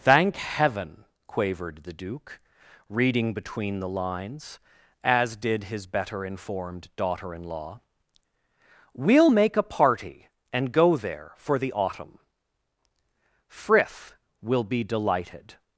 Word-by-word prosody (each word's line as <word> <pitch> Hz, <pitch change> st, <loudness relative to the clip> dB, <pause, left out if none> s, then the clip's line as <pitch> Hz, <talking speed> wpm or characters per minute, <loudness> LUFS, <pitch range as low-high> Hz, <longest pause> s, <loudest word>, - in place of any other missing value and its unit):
"Thank 150 Hz, +10 st, +7 dB
heaven," 105 Hz, -, -1 dB, 0.2 s
quavered 85 Hz, -5 st, -4 dB
the 90 Hz, -, -12 dB
Duke, 95 Hz, -, -12 dB, 0.5 s
reading 120 Hz, -1 st, +1 dB
between 100 Hz, -2 st, -6 dB
the 95 Hz, -, -5 dB
lines, 95 Hz, +8 st, -7 dB, 0.5 s
as 120 Hz, -2 st, +3 dB
did 110 Hz, -2 st, -2 dB
his 105 Hz, -1 st, -8 dB
better 95 Hz, +1 st, -4 dB
informed 95 Hz, -2 st, -9 dB
daughter 90 Hz, -1 st, -4 dB
in 85 Hz, -, -13 dB
law. 80 Hz, -2 st, -10 dB, 1.1 s
"We'll 265 Hz, -, +7 dB
make 215 Hz, -5 st, +5 dB
a -, -, +6 dB
party 205 Hz, -, +1 dB, 0.2 s
and 125 Hz, 0 st, -1 dB
go 165 Hz, +3 st, +6 dB
there 75 Hz, -, -8 dB
for 145 Hz, -2 st, -1 dB
the 130 Hz, -1 st, -3 dB
autumn. 100 Hz, -2 st, -4 dB, 1.3 s
Frith -, -, +1 dB, 0.3 s
will 120 Hz, +3 st, 0 dB
be 115 Hz, +2 st, -2 dB
delighted." 105 Hz, -6 st, -3 dB
105 Hz, 120 wpm, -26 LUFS, 90-130 Hz, 1.3 s, Thank